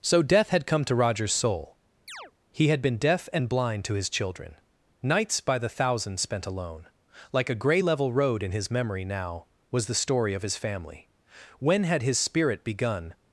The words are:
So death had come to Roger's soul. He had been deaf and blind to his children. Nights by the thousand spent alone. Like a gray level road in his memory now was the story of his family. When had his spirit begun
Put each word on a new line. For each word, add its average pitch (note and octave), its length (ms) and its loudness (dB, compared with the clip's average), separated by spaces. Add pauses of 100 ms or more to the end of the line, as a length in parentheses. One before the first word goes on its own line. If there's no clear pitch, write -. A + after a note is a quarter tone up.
So E3+ 220 4
death F#3+ 260 4
had E3+ 180 0
come D#3 180 2
to B2+ 100 2
Roger's A2+ 380 2
soul. F2+ 440 -2 (760)
He D#3 160 2
had D3+ 120 2
been B2 180 0
deaf D3 360 2
and C3 140 0
blind A#2+ 380 -2
to G#2+ 80 -2
his G2 160 -2
children. F2+ 460 -6 (460)
Nights F3+ 380 0
by C3 180 0
the A#2 100 -2
thousand A2+ 520 -2
spent - 260 -4
alone. F2 420 -8 (440)
Like C3 180 0
a B2 60 0
gray D3+ 260 2
level D3 320 2
road B2 320 2
in F#2 80 -2
his G2+ 180 -4
memory A2 340 -2
now F#2 420 -6 (260)
was B2 140 0
the A2+ 80 -4
story A2+ 400 0
of G2 80 -4
his G#2 160 -4
family. G2 500 -8 (500)
When F#3 260 2
had E3 180 2
his B2 160 2
spirit D3+ 460 0
begun G2+ 500 -4 (200)